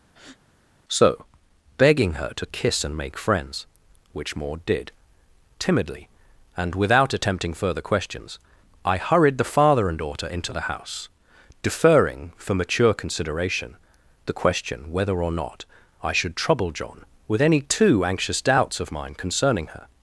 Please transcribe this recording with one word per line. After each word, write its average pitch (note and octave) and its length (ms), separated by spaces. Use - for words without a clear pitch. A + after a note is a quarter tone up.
So, - 360
begging C3 360
her - 220
to - 100
"kiss - 380
and D2 100
make C#2+ 220
friends," D2 500
which - 220
Maud D2+ 300
did, D#2+ 260
timidly, E2+ 500
and F2+ 160
without A2 400
attempting F#2 400
further E2 300
questions, - 560
I F#2+ 140
hurried D3 400
the A#2+ 80
father C#3+ 420
and D#2+ 100
daughter D2+ 300
into F2 280
the - 160
house; - 400
deferring E2+ 760
for - 180
mature G#2 380
consideration, E2 840
the - 80
question - 580
whether F#2 300
or E2+ 120
not D2+ 320
I D#2+ 120
should - 240
trouble G#2+ 340
John - 340
with G#2+ 140
any D3+ 200
too C3+ 440
anxious F#2 360
doubts C3 380
of F2+ 140
mine C#2+ 220
concerning F#2 520
her. - 220